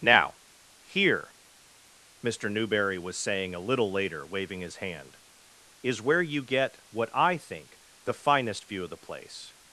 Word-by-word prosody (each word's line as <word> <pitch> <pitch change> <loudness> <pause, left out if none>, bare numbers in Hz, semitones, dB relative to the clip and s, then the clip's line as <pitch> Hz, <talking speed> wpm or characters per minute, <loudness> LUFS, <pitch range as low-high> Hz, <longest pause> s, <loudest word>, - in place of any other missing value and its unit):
"Now, - - +8 0.4
here," - - +2 0.9
Mister 115 -2 -2
Newberry 105 -2 +1
was 90 +1 -7
saying 95 -2 -1
a 85 - -7
little 110 +2 +1
later, 95 -2 -2
waving 95 -1 -6
his 85 -3 -10
hand, - - -9 0.6
"is 125 -3 -1
where 170 +9 +5
you 145 -4 -3
get 135 -1 0
what 115 +1 -2
I 180 0 +5
think 145 - -14 0.2
the - - -1
finest 130 -8 +2
view 95 -4 -6
of 85 - -11
the - - -11
place." - - -13
105 Hz, 155 wpm, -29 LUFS, 95-130 Hz, 0.9 s, Now